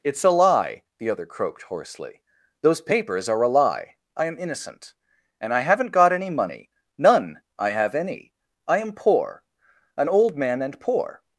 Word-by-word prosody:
"It's 140 -1 -3
a 190 - +7
lie!" 185 - +3
the - - -6
other 485 -3 -4
croaked - - -7
hoarsely. 475 -1 -12 0.4
"Those 160 +1 +3
papers 160 - -2
are 110 +1 0
a 120 - +4
lie! 140 +3 +1 0.2
I 160 - 0
am 165 0 -7
innocent. 180 -3 -10 0.5
And 110 +2 -5
I 125 - +2
haven't 205 - +2
got 180 -1 +7
any 185 +1 -2
money. 165 - -5 0.3
None! - - +4 0.2
I 100 - 0
have 105 +4 -1
any. 170 +5 -6 0.3
I - - +3
am 215 -1 -7
poor - - 0 0.5
an - - 0
old 215 -4 +3
man 130 -1 -2
and 135 +1 -7
poor." 245 - -3
175 Hz, 175 wpm, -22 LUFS, 135-215 Hz, 0.5 s, a